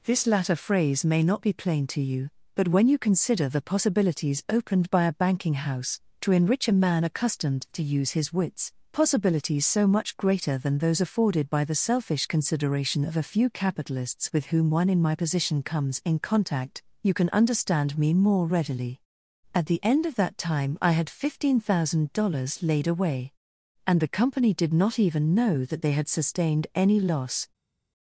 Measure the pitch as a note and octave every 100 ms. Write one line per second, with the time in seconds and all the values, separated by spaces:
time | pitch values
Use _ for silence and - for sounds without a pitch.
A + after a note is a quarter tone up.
0 | - B3 A#3 G#3 F#3 E3 - G3 D3+ C#3
1 | D#3+ D#3+ E3 G3+ G#3+ - F3+ D3+ C#3 -
2 | C3+ C3 C3+ - - - F3+ F3+ A#3+ C#4+
3 | A3 F#3+ - G#3 C#3 D3 - G3 G#3+ F#3
4 | G3 D#3 D3 C#3 - A#3 - F#3+ F3 F3+
5 | E3+ D#3+ F#3 F#3 E3 C#3+ C#3+ C3 B2+ -
6 | - _ - F3+ F3 C4+ - G3 F#3 E3
7 | E3 - A#3+ - D3 C3+ - - D3 C#3+
8 | C3+ E3 D3 E3+ E3 - - - - -
9 | D#4 B3+ F#3 D#3+ - D3 - G#3 G3+ G3+
10 | - - F#3+ F#3+ - C3 C#3 C#3+ E3 E3
11 | F3+ - A3 E3 C#3+ D3 D3+ D#3 - B3
12 | - D3+ - D#3 D3 D3+ D3 C#3 C#3 D3
13 | C#3+ D#3+ D3 G#3 B3 - F#3+ F#3 C#3 C3
14 | B2 - - D#3 - E3 D#3+ D#3 F#3 F3+
15 | D#3+ D#3 E3 F#3 - D3 - D#3+ C#3 C3+
16 | - D#3+ - A3 F#3+ C#3 C3 - - _
17 | G3+ F3+ F3 G#3 A#3 A#3 - D#3+ C#3+ D3+
18 | D3+ F3 G3+ G3 E3 F3 C#3+ B2+ B2 B2+
19 | _ _ _ _ _ F3 D3+ E3+ G#3+ C#4+
20 | E4 A#3+ F#3 - E3+ D3+ C#3 D3+ F3 E3
21 | D#3+ - D4 - C#4+ B3+ - F3+ D#3 D#3+
22 | D3+ - G#3+ D3 C3 - D#3+ D3+ D3 E3+
23 | F#3 C3 C3 _ _ _ _ _ - F3
24 | D3+ - B3+ C4 A#3+ F3 E3 D#3+ G3+ A#3
25 | F#3+ D3+ D3+ F#3+ A#3+ C#3+ B2+ D#3+ D3+ C#3+
26 | D3 - D3 - E3 D3+ D#3 - F#3+ G#3
27 | F#3+ D3+ B2+ - - _ _ _ _ _